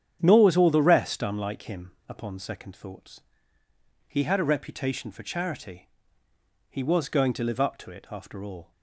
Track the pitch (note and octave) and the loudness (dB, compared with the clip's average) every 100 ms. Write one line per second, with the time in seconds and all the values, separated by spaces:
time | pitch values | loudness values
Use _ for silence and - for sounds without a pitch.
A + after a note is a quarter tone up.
0 | _ _ E3 A3 G3+ D#3+ F3 D3+ D3 D#3 | _ _ 6 8 8 6 4 6 6 4
1 | - - G#2+ G#2 G#2 G#2+ - F#2+ F2+ _ | 2 -6 -6 -4 -6 -8 -10 -10 -12 _
2 | - - G#2+ F#2+ - G2+ G2 - G2 F#2+ | -16 -12 -10 -10 -10 -12 -12 -14 -16 -16
3 | - - _ _ _ _ _ _ _ _ | -20 -20 _ _ _ _ _ _ _ _
4 | _ C#3+ C#3 G3 D3 D3 - - C3+ B2+ | _ -2 0 0 0 -2 -4 -6 -6 -4
5 | - - G#2 E3+ F3+ C3 - F2 _ _ | -10 -14 -10 -8 -6 -8 -12 -16 _ _
6 | _ _ _ _ _ _ _ - C3 F3 | _ _ _ _ _ _ _ -6 0 -2
7 | C#3 D3 C3+ A2+ A#2 A#2 C#3 - - F2+ | 0 0 0 0 -4 -2 -4 -4 -16 -16
8 | - G2+ - G2+ G2+ F2+ E2 _ | -12 -14 -12 -12 -10 -12 -16 _